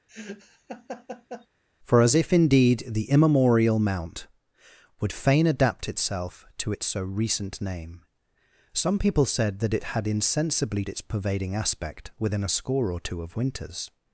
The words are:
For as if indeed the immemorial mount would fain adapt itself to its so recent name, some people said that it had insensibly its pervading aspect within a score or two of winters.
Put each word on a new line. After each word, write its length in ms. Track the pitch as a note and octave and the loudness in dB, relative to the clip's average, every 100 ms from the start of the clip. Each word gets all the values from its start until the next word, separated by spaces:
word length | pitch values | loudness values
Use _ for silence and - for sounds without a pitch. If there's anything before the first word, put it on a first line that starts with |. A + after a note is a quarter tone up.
| _ - G#3+ G#3 _ _ _ A#3+ _ A#3 - B3 _ A#3 _ _ _ _ | _ -16 -14 -16 _ _ _ -18 _ -16 -14 -16 _ -18 _ _ _ _
For 180 | - A#2+ | 2 4
as 160 | A#2+ - | 6 2
if 160 | - | 2
indeed 520 | F3 D#3+ C3+ B2 A#2+ - | 4 6 6 6 2 -2
the 220 | A2 G#2 | -6 2
immemorial 680 | C#3+ D#3+ C#3+ B2+ A#2 A2+ A2 | 4 6 6 4 4 4 2
mount 480 | G#2 F#2 E2+ - - _ _ _ - - _ _ | 2 0 -6 -12 -18 _ _ _ -20 -20 _ _
would 120 | G#2 | -6
fain 340 | - - C#3+ E3 | 0 2 4 4
adapt 420 | C3+ B2+ - - | 4 2 0 -8
itself 580 | - - F#2+ F2+ - - - | -6 -6 -4 -6 -10 -20 -8
to 140 | - | -6
its 160 | G#2 - | -6 -6
so 160 | G2+ | -6
recent 600 | F#2+ G2 A2+ - G2 - | -4 -2 -2 -2 -6 -6
name, 420 | G2 F2+ D#2+ F2 _ _ _ _ _ _ _ | -6 -6 -10 -16 _ _ _ _ _ _ _
some 240 | - - G3+ | -4 -2 0
people 280 | G#3 D3+ C3+ | 2 2 2
said 340 | - G#2+ G2 | 0 -2 -2
that 140 | A2 | -2
it 100 | G#2+ | -2
had 220 | - A2+ G#2+ | -4 -4 -2
insensibly 800 | G#2+ - D3+ D#3+ - A#2 G#2 G2 | -2 -2 -2 -2 -2 -2 -2 -4
its 120 | - | -8
pervading 540 | - A2 G2 G2 F#2+ | -6 -4 -2 -4 -4
aspect 560 | G2+ A2+ - D#2+ - - _ | -4 -4 -6 -10 -12 -20 _
within 260 | G#2+ G#2 | -2 -2
a 40 | G2+ | -2
score 440 | - - C3+ A2 | -4 -2 -2 0
or 80 | E2+ | -4
two 220 | - F2 | -6 -8
of 140 | E2 A2 | -6 -4
winters. 540 | C3 - D#2+ E2+ - _ _ | -4 -4 -12 -12 -14 _ _